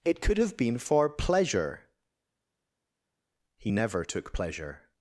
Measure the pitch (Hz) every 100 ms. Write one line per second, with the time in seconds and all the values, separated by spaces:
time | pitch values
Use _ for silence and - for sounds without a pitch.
0 | 170 170 - 214 226 - 120 120 - 151
1 | 147 - - 185 180 95 76 73 _ _
2 | _ _ _ _ _ _ _ _ _ _
3 | _ _ _ _ _ _ 113 101 113 92
4 | 80 90 - - 87 80 73 71 _ _